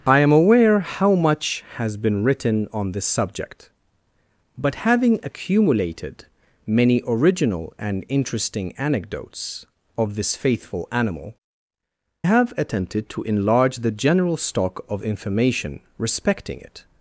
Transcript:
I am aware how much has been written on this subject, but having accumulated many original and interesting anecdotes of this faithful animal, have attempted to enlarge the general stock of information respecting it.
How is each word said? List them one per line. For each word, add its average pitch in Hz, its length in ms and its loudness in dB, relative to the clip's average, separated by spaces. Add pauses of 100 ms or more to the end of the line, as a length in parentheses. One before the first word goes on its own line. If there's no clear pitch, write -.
I 135 160 6
am 147 100 6
aware 208 480 6
how 196 340 0
much 160 500 0 (120)
has 110 200 -4
been 104 280 0
written 110 500 0
on 101 180 -4
this 95 140 -6
subject, - 640 -6 (880)
but 139 160 -2
having 233 480 2
accumulated 107 1040 0 (400)
many 120 420 4
original 120 680 0
and 101 320 -4
interesting 117 680 -4
anecdotes 98 840 -6 (360)
of 107 160 -2
this 104 200 -4
faithful - 560 -2
animal, 101 440 -4 (880)
have 240 340 2
attempted 104 520 -4
to - 120 -8
enlarge 110 560 2
the 117 140 -2
general 165 440 0
stock - 540 -4
of 101 120 -4
information 107 760 -2 (200)
respecting - 600 -4
it. - 280 -20 (140)